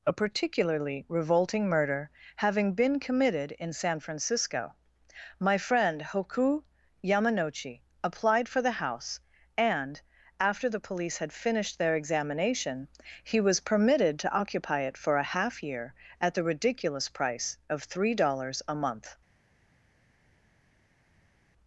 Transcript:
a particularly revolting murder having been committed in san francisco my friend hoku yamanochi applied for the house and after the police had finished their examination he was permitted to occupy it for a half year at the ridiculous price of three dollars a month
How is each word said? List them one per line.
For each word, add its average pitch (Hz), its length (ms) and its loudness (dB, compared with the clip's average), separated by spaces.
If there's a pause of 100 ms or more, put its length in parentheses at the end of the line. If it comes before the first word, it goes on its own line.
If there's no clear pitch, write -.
a - 100 2
particularly 160 920 0
revolting 175 600 2
murder 147 400 0 (280)
having 202 360 2
been 262 260 2
committed 247 600 0
in 170 120 -6
san 165 280 -2
francisco 156 760 -4 (640)
my 196 200 2
friend 190 420 2
hoku 254 640 0 (400)
yamanochi 190 760 0 (220)
applied 220 460 2
for 254 140 0
the 233 180 0
house - 380 -6 (360)
and 151 460 0 (380)
after 202 320 0
the 214 80 -4
police 175 400 -4
had 156 120 -6
finished 220 460 -2
their 160 180 4
examination 151 920 -2 (360)
he - 160 0
was 196 200 4
permitted 214 580 4
to - 160 -2
occupy 180 460 -2
it 135 180 -4
for 147 200 2
a 143 120 0
half 202 320 -2
year 131 320 -6 (260)
at 175 140 2
the 175 100 0
ridiculous 165 640 0
price - 520 -4 (100)
of 151 140 -2
three 214 320 0
dollars 135 520 0
a 156 60 -4
month 135 420 -4 (2500)